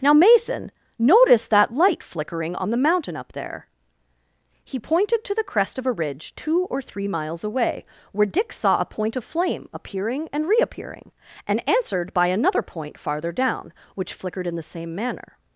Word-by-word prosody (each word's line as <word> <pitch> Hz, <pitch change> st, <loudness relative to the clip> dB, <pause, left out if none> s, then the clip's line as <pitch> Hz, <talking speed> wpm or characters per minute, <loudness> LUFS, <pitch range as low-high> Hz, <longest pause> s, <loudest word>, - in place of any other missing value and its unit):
Now, 285 Hz, +2 st, +6 dB
Mason, 465 Hz, +10 st, +6 dB, 0.3 s
notice 290 Hz, -, +7 dB
that 210 Hz, +2 st, +4 dB
light 350 Hz, +3 st, +3 dB
flickering 165 Hz, +1 st, -5 dB
on 210 Hz, -, -3 dB
the 235 Hz, -, 0 dB
mountain 315 Hz, +5 st, +1 dB
up -, -, -11 dB
there!" -, -, -8 dB, 1.0 s
He 260 Hz, -, -6 dB
pointed 410 Hz, -, +1 dB
to 405 Hz, -, -3 dB
the 445 Hz, -, 0 dB
crest 205 Hz, -, -1 dB
of 260 Hz, 0 st, -5 dB
a 255 Hz, -, +2 dB
ridge 155 Hz, -, -5 dB
two 345 Hz, +4 st, 0 dB
or 270 Hz, -, -2 dB
three 200 Hz, -5 st, -6 dB
miles 165 Hz, -1 st, -4 dB
away, 230 Hz, +3 st, -1 dB, 0.3 s
where 210 Hz, +1 st, +3 dB
Dick 405 Hz, -, -1 dB
saw -, -, +3 dB
a -, -, -3 dB
point 220 Hz, +3 st, -3 dB
of 250 Hz, -, -4 dB
flame 350 Hz, +3 st, -2 dB
appearing 230 Hz, +11 st, -5 dB
and 305 Hz, +2 st, -2 dB
reappearing, 455 Hz, +5 st, -1 dB, 0.4 s
and -, -, -1 dB
answered 185 Hz, -, +1 dB
by 175 Hz, 0 st, +3 dB
another 185 Hz, +5 st, +2 dB
point 155 Hz, -3 st, -10 dB
farther 150 Hz, +3 st, -4 dB
down, 260 Hz, +7 st, -2 dB, 0.2 s
which 185 Hz, -2 st, -4 dB
flickered 185 Hz, 0 st, -7 dB
in 170 Hz, -1 st, -3 dB
the 165 Hz, -, -5 dB
same 165 Hz, +1 st, -1 dB
manner. 235 Hz, +6 st, -6 dB
230 Hz, 180 wpm, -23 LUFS, -, 1.0 s, notice